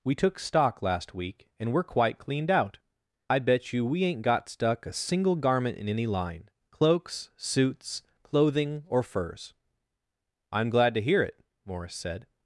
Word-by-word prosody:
We 135 +1 +1
took 190 +3 +1
stock 155 - +2
last 90 -2 -2
week 90 0 -9
and 115 +1 -3
we're 175 +6 +2
quite 120 -9 +1
cleaned 145 +4 -4
out. 150 - +2 0.5
I 130 - +4
bet 125 -1 +2
you 120 -1 0
we 160 +10 0
ain't 175 -11 -1
got 120 0 +2
stuck 115 0 -1
a - - -9
single 185 0 +1
garment 130 -6 +1
in 105 - -9
any 115 +3 -1
line 90 -1 -4 0.2
cloaks, 165 +2 +2
suits, 130 - 0 0.2
clothing 150 0 +2
or 125 -6 +2
furs." 90 -7 -7 1.0
"I'm 110 +3 0
glad 120 0 +5
to 110 - +1
hear - - +4
it," - - -4 0.3
Morris 90 -1 -9
said. - - -7
125 Hz, 170 wpm, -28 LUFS, 110-150 Hz, 1.0 s, glad